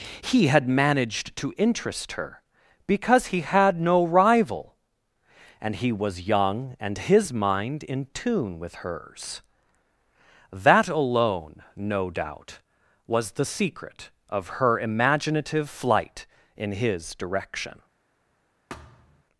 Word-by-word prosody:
He 245 Hz, -10 st, +4 dB
had 135 Hz, -2 st, +4 dB
managed 130 Hz, -4 st, +1 dB
to 140 Hz, -, -5 dB
interest 225 Hz, +4 st, -1 dB
her -, -, -9 dB, 0.5 s
because 230 Hz, +5 st, +4 dB
he 180 Hz, -2 st, -2 dB
had 195 Hz, +1 st, +4 dB
no 175 Hz, +1 st, +4 dB
rival, 190 Hz, +6 st, +4 dB, 0.8 s
and 110 Hz, -2 st, -5 dB
he 125 Hz, +2 st, -1 dB
was 100 Hz, -4 st, -5 dB
young 110 Hz, +5 st, 0 dB
and 100 Hz, -1 st, -6 dB
his 200 Hz, -, +4 dB
mind 110 Hz, +6 st, -2 dB
in 135 Hz, -1 st, -6 dB
tune 200 Hz, -, -3 dB
with 85 Hz, 0 st, -12 dB
hers. -, -, -10 dB, 1.1 s
That 105 Hz, -, +6 dB
alone, 115 Hz, -, -1 dB
no 100 Hz, -2 st, -3 dB
doubt, 85 Hz, -, -9 dB, 0.5 s
was 115 Hz, -4 st, -1 dB
the 140 Hz, -, -2 dB
secret 185 Hz, +1 st, -6 dB, 0.2 s
of 100 Hz, -3 st, -6 dB
her 120 Hz, -3 st, +3 dB
imaginative 150 Hz, +6 st, 0 dB
flight -, -, -1 dB, 0.3 s
in 105 Hz, -1 st, -5 dB
his 95 Hz, -6 st, -3 dB
direction. -, -, -7 dB
125 Hz, 110 wpm, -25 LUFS, 100-170 Hz, 1.1 s, That